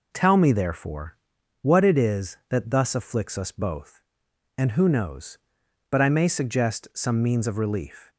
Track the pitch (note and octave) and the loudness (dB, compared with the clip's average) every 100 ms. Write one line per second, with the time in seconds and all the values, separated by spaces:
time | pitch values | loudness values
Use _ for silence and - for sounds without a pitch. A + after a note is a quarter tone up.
0 | _ - F#3 G3 D#3+ G#2 F2+ E2 E2 D2+ | _ 0 4 6 4 4 -2 -6 -10 -10
1 | D2+ _ _ _ _ _ C3 F3 G3 D3 | -12 _ _ _ _ _ 2 4 4 4
2 | A2+ G2+ F#2+ - _ B2 A2 C3+ B2 B2 | 0 -2 -6 -14 _ -4 0 -2 0 -4
3 | - A#2 G2 - F#2 - G#2 D2+ - _ | -4 -6 -4 -8 -8 -6 -6 -6 -12 _
4 | _ _ _ _ _ - C3 A2 F#3 C3+ | _ _ _ _ _ -4 -2 2 2 2
5 | F2+ C2+ - - _ _ _ _ _ C3+ | -2 -8 -16 -20 _ _ _ _ _ 0
6 | C#3 D3+ E3+ - B2+ B2+ A#2 - - - | 2 2 0 -2 -2 0 -2 -4 -14 -8
7 | B2+ A2+ A#2+ A#2+ A2+ G2+ G#2+ G#2 C#2+ - | -2 0 0 0 -2 -2 -2 -2 -6 -14
8 | - | -20